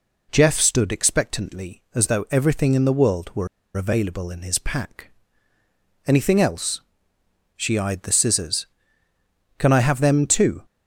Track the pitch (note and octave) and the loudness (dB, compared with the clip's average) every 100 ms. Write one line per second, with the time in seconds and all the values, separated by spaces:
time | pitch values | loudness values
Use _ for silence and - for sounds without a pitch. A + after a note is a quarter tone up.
0 | _ _ _ - D#3 - - C3 G2 G#2 | _ _ _ 4 4 4 0 0 -2 0
1 | - - - - F#2 F2+ F#2 - _ B2 | 0 0 -4 -8 -8 -10 -14 -16 _ -4
2 | - A2 - C3+ D3 C#3+ C#3 C3 C3+ C3+ | 0 -2 0 0 0 0 0 2 0 2
3 | B2+ F2+ - G2+ F#2 _ _ G2 F#2+ A#2+ | 2 0 -6 -6 -8 _ _ -6 -2 -2
4 | G2 F#2+ F2 F2 F#2 - - D3 G2 - | -2 -6 -10 -10 -6 -4 -4 -6 -8 -16
5 | - _ _ _ _ _ _ _ _ _ | -20 _ _ _ _ _ _ _ _ _
6 | - C#3 - F#3+ D3+ E2+ - - _ _ | 0 2 2 2 2 -2 -8 -8 _ _
7 | _ _ _ _ _ - - A2 G2 F#2+ | _ _ _ _ _ -10 -4 -2 -2 -6
8 | - - A#2+ G#2+ D#2+ - - _ _ _ | -2 0 0 -2 -4 -8 -10 _ _ _
9 | _ _ _ _ _ _ C#3 C3+ B2 C3 | _ _ _ _ _ _ 4 4 2 2
10 | D3 D3 C#3+ - F3+ F2 - _ | 2 2 2 2 2 0 -14 _